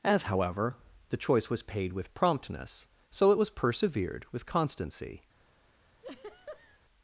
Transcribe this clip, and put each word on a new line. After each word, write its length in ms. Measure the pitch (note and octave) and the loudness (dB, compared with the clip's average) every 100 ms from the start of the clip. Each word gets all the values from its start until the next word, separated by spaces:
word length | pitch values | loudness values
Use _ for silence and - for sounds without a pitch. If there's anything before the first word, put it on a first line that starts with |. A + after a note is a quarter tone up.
As 200 | - G#2 | 4 2
however 540 | - F#2+ F2 F2+ A#2 - - - _ | 2 0 0 0 -2 -4 -20 -20 _
the 80 | A#2+ | -4
choice 320 | - B2 - | 2 2 2
was 140 | A#2 | -6
paid 300 | - G#2 F#2 | -4 -4 -4
with 200 | F#2 F2 | -4 -8
promptness 760 | - F3+ C#3+ - D#2 B1+ - - _ _ | 0 2 2 -4 -10 -10 -14 -18 _ _
so 200 | - G3 | 4 6
it 60 | |
was 140 | G3+ G#3+ | 6 2
persevered 760 | - B2 A#2+ G3+ B2 F2 - - | 2 0 2 0 0 -4 -6 -8
with 140 | A#2+ | -10
constancy. 800 | - E3+ D3+ - F2 - - - _ _ _ _ _ _ _ _ B4 C#4 G#4+ - - - _ _ _ _ | -2 0 0 -2 -8 -8 -12 -12 _ _ _ _ _ _ _ _ -18 -16 -18 -18 -18 -18 _ _ _ _